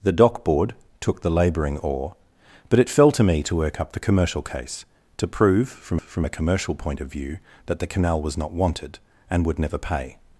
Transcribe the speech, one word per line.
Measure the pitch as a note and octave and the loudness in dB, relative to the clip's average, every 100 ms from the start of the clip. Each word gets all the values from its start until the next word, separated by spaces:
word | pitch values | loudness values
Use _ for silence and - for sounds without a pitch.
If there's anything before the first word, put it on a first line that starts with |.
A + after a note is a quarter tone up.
The | G2 | 0
Dock | E2+ A#2 - | 4 4 4
Board | - D2+ G2+ - _ _ | -2 0 0 -6 _ _
took | - - | -6 -2
the | F2+ | 0
labouring | E2 F2 D#2+ D2 C#2+ | 2 2 0 -4 -4
oar, | D2+ C2+ C#2+ - _ _ _ - _ | -6 -6 -8 -12 _ _ _ -20 _
but | A#2 | 4
it | B2 | 4
fell | - D3 | 6 6
to | C#3 | 6
me | G2+ D#2 | 4 2
to | D2 | 0
work | E2+ D#2 - | -2 -2 -4
up | E2 | -8
the | - | -4
commercial | - G2 E2+ D2+ | 2 2 2 -2
case, | - C2 A#1+ - - _ _ - | -8 -10 -10 -16 -18 _ _ -8
to | - | -8
prove | - G#2+ F#2+ B2+ | 2 4 4 0
from | - - | -8 -6
from | E2 - - | -6 -4 -6
a | D#2 | -4
commercial | - D#2+ F#2+ - | -2 -2 -2 -4
point | D2 D#2+ C#2+ | -6 -6 -8
of | C2+ | -8
view | C#2+ C2+ D#2 _ - - | -10 -10 -12 _ -20 -8
that | E2+ | -6
the | E2 | -4
canal | F#2+ F2 D#2+ | 0 0 0
was | D2+ D#2 | -2 -4
not | D#2 | -6
wanted, | E2+ F2+ D#2 - - _ _ _ | -2 -2 -2 -12 -18 _ _ _
and | F2 E2 | -2 0
would | D#2 | -2
never | D#2 D2 | -4 -4
pay. | - D2+ C2 - _ | -4 -6 -6 -16 _